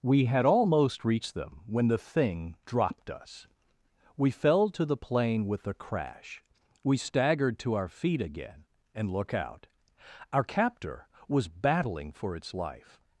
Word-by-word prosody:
We 135 +1 +5
had 125 +1 +3
almost 155 - +5
reached 115 -1 0
them 70 +2 -9
when 120 +2 +2
the 115 0 +4
thing 85 - -2
dropped - - -1
us. - - -13 0.7
We 140 -1 +3
fell 170 - +4
to 170 -2 -1
the 145 -2 0
plain 115 -5 0
with 105 0 -4
a 100 - -4
crash. - - -9 0.4
We 135 0 +4
staggered 135 -1 +1
to 120 -4 -1
our 95 -3 -2
feet 165 - -1
again 75 -3 -9 0.3
and 110 -3 -3
look 100 +1 -3
out. - - -5 0.7
Our 140 0 +3
captor 235 - -2 0.2
was 140 -9 +1
battling 85 - -1
for 95 0 -6
its 80 - -11
life. - - -9
125 Hz, 155 wpm, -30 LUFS, 100-145 Hz, 0.7 s, We